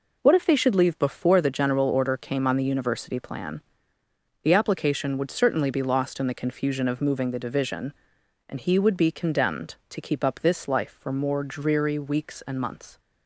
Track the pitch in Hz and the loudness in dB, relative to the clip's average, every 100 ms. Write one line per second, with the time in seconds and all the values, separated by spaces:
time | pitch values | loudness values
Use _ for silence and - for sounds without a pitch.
0 | _ _ 254 349 - 285 254 190 180 - | _ _ 4 6 4 2 4 4 2 2
1 | 139 - 165 185 147 135 139 135 135 131 | -2 0 4 4 4 0 0 2 2 2
2 | 131 131 - 135 135 131 135 135 123 117 | 0 -4 -4 -2 0 0 0 -2 -2 -4
3 | - 127 - - 82 80 _ _ _ _ | -6 -8 -8 -10 -8 -10 _ _ _ _
4 | _ _ _ _ 156 185 220 190 147 143 | _ _ _ _ 2 4 4 0 0 -2
5 | 139 135 139 - 247 160 139 135 131 131 | -4 -4 -6 2 2 2 0 -2 0 0
6 | 131 - 131 123 127 - 139 131 127 127 | 0 -4 -4 -2 -6 -4 -4 -2 -2 0
7 | 143 131 127 123 123 143 131 82 127 - | -2 0 -2 -4 -2 -2 -2 -4 -8 -10
8 | _ _ _ _ - - - 185 202 185 | _ _ _ _ -12 -6 0 2 2 2
9 | 165 - 170 143 113 73 - - _ - | 0 0 -2 0 0 -2 -10 -14 _ -14
10 | - 147 135 - 165 180 - 131 - _ | -6 -2 -2 2 0 0 -2 -2 -2 _
11 | 139 135 143 143 139 143 147 151 147 147 | -6 -4 -2 -4 -6 -4 0 0 0 -2
12 | 143 147 - - - 131 123 - - - | -2 -4 -4 -16 -8 -4 -4 -8 -20 -20
13 | _ _ | _ _